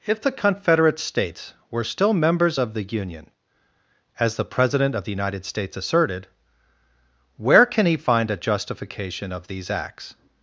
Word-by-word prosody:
If 215 0 0
the 275 +5 0
Confederate 185 -10 +3
States 90 - -4 0.2
were 115 0 -3
still 200 - +1
members 170 -2 +2
of 125 -5 -1
the 110 -3 -5
Union, 95 -7 -7 0.9
as 115 -2 0
the - - -2
President 135 +2 +1
of - - -3
the 110 - -7
United 100 -1 -4
States 100 -2 -6
asserted, 95 - 0 1.1
where 135 - +8
can 230 -4 +1
he 165 -2 +3
find 115 -5 +1
a 105 - -2
justification 95 -1 -5
of 90 0 -10
these 95 -2 -9
acts? - - -7
120 Hz, 155 wpm, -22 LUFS, -, 1.1 s, where